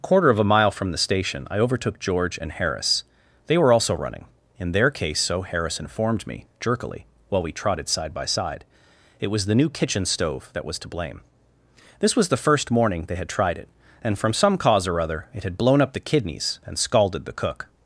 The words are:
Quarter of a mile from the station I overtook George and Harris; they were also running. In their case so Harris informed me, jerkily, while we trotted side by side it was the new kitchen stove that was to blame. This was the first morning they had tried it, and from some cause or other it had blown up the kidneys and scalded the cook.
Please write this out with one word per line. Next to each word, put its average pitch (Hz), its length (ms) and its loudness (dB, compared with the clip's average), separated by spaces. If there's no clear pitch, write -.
Quarter 180 300 6
of 107 80 4
a 110 40 4
mile 104 280 6
from 95 200 -4
the 80 60 -4
station 92 540 -2
I 98 80 -2
overtook 117 400 -2
George 90 400 -2
and 80 140 -8
Harris; - 500 -2
they 151 100 2
were 156 160 6
also 117 220 4
running. 62 320 -6
In 87 120 -4
their 107 180 4
case 80 300 -4
so 90 240 -2
Harris 85 360 -4
informed 110 460 -4
me, 60 220 -12
jerkily, 113 460 -6
while 92 140 2
we 82 80 -6
trotted 85 360 -2
side 80 260 -4
by 135 120 -6
side 92 380 -4
it 110 80 -2
was 101 180 -2
the 104 100 2
new 147 140 6
kitchen - 360 -2
stove 76 480 -2
that 78 120 -6
was 78 140 -6
to - 80 -14
blame. 78 340 -8
This 214 160 2
was 208 140 2
the 127 140 0
first 147 280 2
morning 107 340 2
they 87 100 -6
had 90 140 -6
tried 90 300 0
it, - 100 -18
and 104 140 0
from 113 160 0
some 202 240 2
cause 104 300 4
or 85 120 0
other 82 360 -4
it 104 80 -8
had 90 120 -6
blown 131 260 4
up 135 120 0
the - 140 -8
kidneys 95 580 -2
and - 140 -8
scalded 92 460 2
the 64 80 -12
cook. - 360 -6